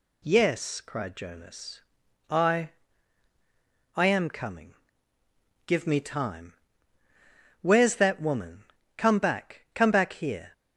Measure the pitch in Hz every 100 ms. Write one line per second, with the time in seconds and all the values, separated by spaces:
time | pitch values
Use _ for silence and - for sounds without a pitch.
0 | _ _ 139 208 202 113 - - - 113
1 | 95 92 92 85 87 - - - _ _
2 | _ _ _ 156 165 165 160 _ _ _
3 | _ _ _ _ _ _ _ _ _ -
4 | 185 196 165 - 113 87 80 _ _ _
5 | _ _ _ _ _ _ - 170 160 143
6 | - 147 123 85 85 _ _ _ _ _
7 | _ _ _ _ _ _ 170 220 240 -
8 | 190 190 156 131 87 90 _ _ _ -
9 | 226 208 180 107 - - _ - 226 202
10 | 180 - 156 92 82 _ _